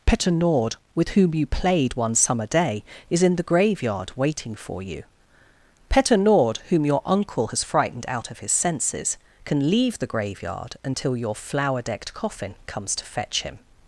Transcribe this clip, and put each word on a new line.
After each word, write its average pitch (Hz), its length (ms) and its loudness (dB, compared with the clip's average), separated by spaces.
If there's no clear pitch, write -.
"Petter - 260 4
Nord, 165 440 2
with 165 140 2
whom 180 260 4
you 156 100 2
played 170 500 0
one 113 200 0
summer 113 300 2
day, 123 380 0
is 170 140 2
in 180 120 6
the 170 80 -2
graveyard 165 720 0
waiting 131 400 -2
for 90 260 -10
you. 92 220 -10
Petter 262 280 4
Nord, 190 420 4
whom 156 160 4
your 143 200 2
uncle 185 420 0
has - 180 -4
frightened 120 440 -2
out 123 240 -6
of 117 80 -14
his - 140 -4
senses, - 640 -2
can 143 260 2
leave 240 280 2
the 123 80 -4
graveyard 95 800 -6
until 131 320 -2
your 113 180 -2
flower 139 460 -2
decked - 320 -8
coffin - 420 -8
comes - 280 -6
to - 100 -8
fetch - 380 -6
him." 139 160 -14